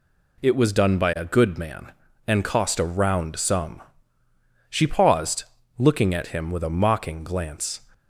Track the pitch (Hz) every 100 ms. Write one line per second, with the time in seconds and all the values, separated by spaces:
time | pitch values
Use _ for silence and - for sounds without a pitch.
0 | _ _ _ _ 131 123 113 101 98 95
1 | 90 82 85 120 113 82 80 53 - _
2 | _ _ - 107 92 120 98 - 85 87
3 | 98 95 80 71 - 95 78 - - _
4 | _ _ _ _ _ _ _ - 156 -
5 | 185 82 78 - - _ _ - 135 147
6 | 98 87 - 85 80 87 82 82 107 107
7 | - 80 80 90 80 73 - - - _